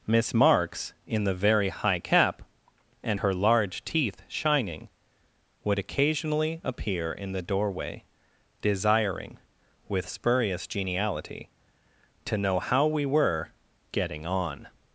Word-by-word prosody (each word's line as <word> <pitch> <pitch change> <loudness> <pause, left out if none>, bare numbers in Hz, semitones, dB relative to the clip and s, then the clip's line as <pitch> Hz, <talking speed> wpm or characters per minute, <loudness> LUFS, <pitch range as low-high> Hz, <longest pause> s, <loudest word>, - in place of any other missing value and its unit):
Miss 115 +1 +3
Marks, - - +3
in 110 -1 -1
the 100 -1 +1
very 105 +1 +3
high - - 0
cap, - - +3 0.6
and 105 -2 -1
her 100 -3 +1
large 105 0 +2
teeth 135 -11 -1
shining, 135 - 0 0.7
would 100 -1 +1
occasionally 155 - 0
appear 95 -10 -3
in 100 -1 -7
the 95 -1 -3
doorway, 100 +1 -3 0.6
desiring, 105 0 +1 0.5
with 95 -2 -2
spurious 105 -1 0
geniality, 100 -1 -3 0.8
to 105 - -1
know 95 -2 +1
how 135 +4 +2
we 155 -2 +1
were 135 - +2 0.4
'getting 75 +1 -3
on'. 90 -5 -3
105 Hz, 115 wpm, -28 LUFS, 95-125 Hz, 0.8 s, Miss